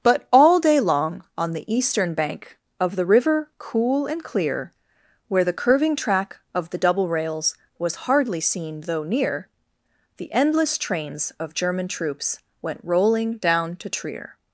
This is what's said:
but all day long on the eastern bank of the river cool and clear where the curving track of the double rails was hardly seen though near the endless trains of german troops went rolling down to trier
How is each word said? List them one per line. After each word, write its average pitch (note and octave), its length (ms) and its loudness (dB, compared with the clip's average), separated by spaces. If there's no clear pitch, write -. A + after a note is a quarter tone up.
but A#3+ 300 -2
all D#4 260 8
day D4+ 200 4
long E3 440 0
on E3+ 160 -2
the D#3+ 180 -6
eastern G#3+ 420 0
bank D#3 440 -6
of F3+ 160 0
the F#3 100 0
river D4 540 4
cool B3+ 480 0
and D#4+ 160 -6
clear D3+ 500 -4
where F#3 160 2
the F3 100 0
curving C#4 420 0
track G3 420 -2
of E3+ 160 -4
the F3+ 80 -6
double F3+ 300 0
rails D#3+ 480 -4
was E3+ 300 -6
hardly B3+ 320 2
seen D#3 420 -6
though D#3+ 220 -4
near F3 460 -2
the - 140 -10
endless D4+ 460 2
trains D3+ 600 -4
of D#3+ 140 -6
german F3+ 340 -2
troops - 520 -4
went D#3 200 -6
rolling A3 560 2
down E3+ 400 0
to F#3+ 120 -10
trier - 480 -10